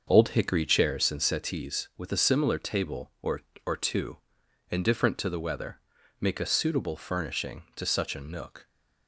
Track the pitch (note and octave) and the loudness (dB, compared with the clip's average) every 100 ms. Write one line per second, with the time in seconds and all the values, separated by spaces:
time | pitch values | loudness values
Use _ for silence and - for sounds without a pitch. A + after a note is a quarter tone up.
0 | - G2 A2+ A2+ - E2+ D#2 - D2+ C#2 | 8 8 8 2 2 0 2 4 4 2
1 | - D2 - D#2 - E2+ C#2+ - - - | -2 0 -2 -2 -4 -6 -4 -6 -8 -12
2 | - F#2 - C3 C#3+ D#2+ - G2+ E2 C2+ | -4 0 2 2 2 0 -2 -2 -2 -4
3 | C#2 _ - C#2+ _ - - D#2+ - G2+ | -8 _ -4 -4 _ -8 -4 -2 -2 -2
4 | C2 - _ _ _ _ _ F#2 F2+ A#2 | -4 -10 _ _ _ _ _ 0 0 2
5 | A#2+ - G2 E2+ D#2+ C#2 - - _ _ | 0 0 -4 -2 -4 -4 -8 -12 _ _
6 | _ _ G2 - F2+ - D#3 D3+ E2+ D#2 | _ _ -2 0 -2 0 0 0 -2 -6
7 | - F2+ D2 - C2+ B1 - - F2+ - | -4 -2 -2 -4 -6 -10 -14 -8 -2 -2
8 | E2 D2 C#2+ E2 - - - _ _ _ | -2 -6 -6 -8 -10 -14 -20 _ _ _